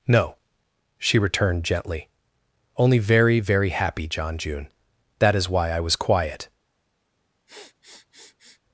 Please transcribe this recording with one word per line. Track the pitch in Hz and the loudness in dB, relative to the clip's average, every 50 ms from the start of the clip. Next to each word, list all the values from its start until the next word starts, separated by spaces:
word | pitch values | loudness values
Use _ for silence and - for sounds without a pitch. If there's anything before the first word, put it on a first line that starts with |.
| _ | _
No," | - 120 113 90 80 - _ _ _ _ _ _ _ _ _ _ _ _ | 4 4 4 4 0 -8 _ _ _ _ _ _ _ _ _ _ _ _
she | _ - - - 113 | _ -4 0 0 0
returned | 101 92 - - 107 95 90 85 82 | 0 0 0 0 0 0 0 -2 -2
gently," | - 90 87 - - 85 71 - _ _ _ _ _ _ _ _ _ _ _ _ _ _ | -2 -4 -4 -4 -8 -10 -10 -10 _ _ _ _ _ _ _ _ _ _ _ _ _ _
only | - 123 127 127 | 2 2 4 4
very, | 120 104 101 113 113 117 117 117 117 | 2 2 4 4 4 4 4 2 2
very | 104 101 101 98 101 95 | 0 0 0 0 0 -2
happy, | 85 - 95 85 - - - | -2 -2 -4 -4 -4 -6 -8
John; | 85 - 80 78 80 80 | -8 -6 -6 -6 -6 -8
june | 80 - 82 73 69 69 - _ _ _ _ _ _ _ _ _ _ | -8 -8 -8 -8 -8 -10 -14 _ _ _ _ _ _ _ _ _ _
that | 113 104 101 | 2 2 2
is | 101 87 | 2 -2
why | 90 92 90 85 85 | 0 -2 -2 -2 -2
I | 82 82 | -4 -4
was | 82 82 - | -2 -4 -4
quiet. | - - - 104 90 82 76 73 - - _ _ _ _ _ _ _ _ _ _ _ _ _ _ _ _ _ _ _ _ _ - - - - _ _ _ - - - _ _ _ - - - _ _ _ - _ _ _ _ | -4 0 0 0 0 0 -4 -8 -12 -16 _ _ _ _ _ _ _ _ _ _ _ _ _ _ _ _ _ _ _ _ _ -20 -20 -20 -20 _ _ _ -20 -20 -20 _ _ _ -20 -20 -20 _ _ _ -20 _ _ _ _